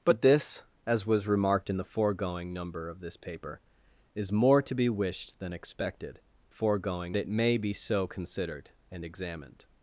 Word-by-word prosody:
But 170 Hz, -, +4 dB
this 140 Hz, +2 st, +6 dB, 0.2 s
(as 115 Hz, -3 st, +2 dB
was 110 Hz, -2 st, +2 dB
remarked 100 Hz, -1 st, +3 dB
in 95 Hz, -, 0 dB
the 95 Hz, -, -4 dB
foregoing 90 Hz, -5 st, -1 dB
number 85 Hz, -2 st, -7 dB
of 85 Hz, +2 st, -13 dB
this 85 Hz, -1 st, -10 dB
paper) 85 Hz, -3 st, -11 dB, 0.5 s
is 105 Hz, -2 st, -4 dB
more 125 Hz, +7 st, +7 dB
to 140 Hz, -2 st, -3 dB
be 125 Hz, -1 st, +3 dB
wished 100 Hz, -5 st, -3 dB
than 90 Hz, -2 st, -7 dB
expected, 85 Hz, -, -7 dB, 0.3 s
foregoing 100 Hz, -4 st, -1 dB
it 100 Hz, -, 0 dB
may 115 Hz, +3 st, +3 dB
be 105 Hz, -2 st, -2 dB
so 100 Hz, -2 st, 0 dB
considered 90 Hz, -1 st, -7 dB, 0.2 s
and 85 Hz, -2 st, -10 dB
examined. 85 Hz, -3 st, -9 dB
100 Hz, 165 wpm, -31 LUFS, 90-110 Hz, 0.5 s, more